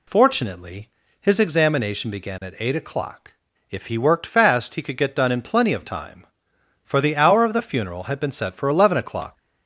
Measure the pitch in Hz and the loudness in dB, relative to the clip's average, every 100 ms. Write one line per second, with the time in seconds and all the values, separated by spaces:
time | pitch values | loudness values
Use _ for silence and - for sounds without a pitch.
0 | _ 190 262 - 107 87 87 95 110 _ | _ 4 4 4 -4 -6 -12 -14 -16 _
1 | _ _ - 202 202 156 156 147 107 101 | _ _ 0 2 2 2 2 2 -2 -4
2 | 113 101 98 92 95 - 117 151 - - | -6 -8 -8 -10 -12 -6 -4 -4 -4 -6
3 | - - - _ _ _ _ 95 - 113 | -6 -12 -20 _ _ _ _ -12 -6 0
4 | 135 165 - 226 214 123 - - - 127 | 2 0 0 2 4 2 -2 -8 -8 -2
5 | 135 - 127 123 - 226 233 107 - 82 | -2 0 0 0 0 0 0 -2 -6 -10
6 | 69 90 _ _ _ _ _ _ _ 139 | -10 -18 _ _ _ _ _ _ _ 0
7 | 147 147 156 208 233 220 - 127 95 87 | 0 4 4 6 4 0 -4 -4 -4 -8
8 | 92 139 143 - 98 - 139 156 202 156 | -8 -4 -4 -4 -6 -4 -2 4 4 2
9 | - 92 - _ _ _ | -4 -8 -10 _ _ _